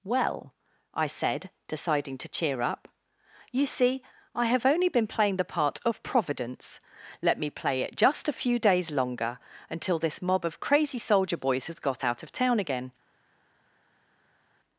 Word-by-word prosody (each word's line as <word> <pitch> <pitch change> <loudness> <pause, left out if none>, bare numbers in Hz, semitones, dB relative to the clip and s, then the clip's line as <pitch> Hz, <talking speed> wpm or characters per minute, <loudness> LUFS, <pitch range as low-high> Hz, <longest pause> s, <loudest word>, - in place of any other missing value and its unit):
"Well," 245 +6 -1 0.4
I - - +2
said, - - -2 0.2
deciding 145 -4 -1
to - - -8
cheer 140 -7 0
up, - - -2 0.6
"you 270 +3 +2
see, 255 0 +3 0.3
I 240 0 +1
have 250 +1 +2
only 340 +7 +5
been 240 -8 +2
playing 210 -3 +1
the 185 - +1
part 150 -4 0
of 235 -2 0
Providence. 145 - -2 0.4
Let - - +3
me 150 - -2
play 130 -2 -1
it - - -5
just 300 +2 +4
a - - -5
few 240 -1 +2
days 180 -6 +4
longer, 125 -3 -2 0.3
until 165 +1 -1
this 160 +1 -2
mob 185 -1 +1
of 165 - -4
crazy 285 -3 +3
soldier 190 -5 +3
boys 130 -1 0
has 165 0 -8
got 135 -2 -2
out 120 -1 0
of - - -13
town 250 -3 +2
again. 130 -8 -3
180 Hz, 160 wpm, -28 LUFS, -, 0.6 s, only